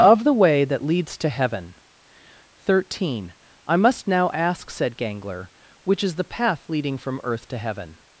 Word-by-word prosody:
OF 220 +2 +9
THE 295 - +5
WAY 160 - +6
THAT 135 -2 -2
LEADS 165 +2 -1
TO 155 - -1
HEAVEN. 115 -11 -3 0.8
Thirteen. 170 - -1 0.3
"I 165 - +3
must 235 +7 +4
now 180 -2 +3
ask," 170 +2 -2
said 120 -1 -3
Gangler, 100 -5 -7 0.3
"which 195 +2 +1
is 185 -4 -1
the 185 - -2
path 225 -3 -2
leading 150 -4 -3
from 130 0 -7
earth 115 -4 -4
to 125 - -6
heaven?" 100 -8 -8
145 Hz, 170 wpm, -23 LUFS, 115-185 Hz, 0.8 s, OF